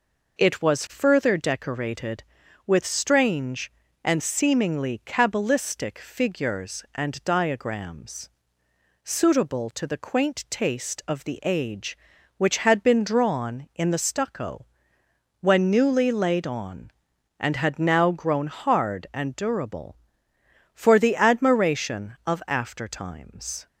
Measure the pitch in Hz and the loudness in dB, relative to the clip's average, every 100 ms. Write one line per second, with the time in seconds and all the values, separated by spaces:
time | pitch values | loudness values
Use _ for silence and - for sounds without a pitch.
0 | _ _ _ - 190 - 160 143 - - | _ _ _ 2 2 4 0 0 -4 0
1 | 277 277 262 180 151 131 - 123 117 117 | 4 4 4 0 -2 -4 -6 -6 -6 -6
2 | 117 113 _ _ _ _ - 185 - - | -8 -8 _ _ _ _ 0 0 2 -6
3 | - 277 254 160 127 131 - _ _ _ | 0 2 2 0 -4 -8 -10 _ _ _
4 | - 165 - - 285 262 196 151 135 117 | -2 0 -2 0 2 4 2 0 -2 -6
5 | - - 240 208 208 277 - - 107 - | -4 0 2 2 0 0 -2 -8 -8 -10
6 | - - 247 180 131 98 95 - - - | -20 -2 -2 0 -2 -2 -6 -12 -12 -6
7 | 143 - - 180 170 131 120 107 90 80 | -6 -4 -2 0 0 -4 -6 -6 -8 -12
8 | 62 - - _ _ _ _ _ _ _ | -16 -18 -18 _ _ _ _ _ _ _
9 | - - 330 277 160 127 117 - 151 147 | -10 2 4 4 0 -4 -6 -8 -6 -6
10 | - 247 294 - - - 175 123 - - | -2 -2 0 -4 -12 -4 -2 -4 -8 -10
11 | - 143 - 131 - 175 120 104 - - | -6 -6 -6 -6 -2 -2 -2 -6 -12 -14
12 | _ _ _ _ 190 - 226 220 247 233 | _ _ _ _ 0 2 4 4 4 2
13 | 208 226 233 143 117 123 143 - 170 170 | 2 2 2 0 -4 -8 -12 -2 0 0
14 | - - 269 - 101 67 - _ _ _ | -2 -4 -6 -6 -10 -10 -18 _ _ _
15 | _ _ _ _ 185 190 185 208 277 254 | _ _ _ _ 4 4 4 4 4 4
16 | 247 226 175 175 165 123 95 87 104 _ | 2 2 0 0 -2 -6 -8 -12 -16 _
17 | _ _ _ _ 147 135 156 147 165 165 | _ _ _ _ -2 0 -2 0 2 4
18 | 175 170 160 147 147 - 277 214 110 98 | 4 0 -2 -2 -2 -4 0 2 2 -4
19 | - 135 139 131 208 226 120 85 55 - | -8 -8 -8 -4 -4 -4 -6 -10 -12 -20
20 | _ _ _ _ _ _ _ _ 226 220 | _ _ _ _ _ _ _ _ 6 6
21 | 233 165 214 240 262 247 180 147 - 110 | 6 6 4 6 4 4 4 0 -4 -6
22 | 104 113 - 170 - 139 120 - 113 - | -8 -8 -4 -4 -2 -4 -4 -10 -12 -10
23 | 92 78 65 - - - - _ | -12 -12 -16 -16 -12 -12 -16 _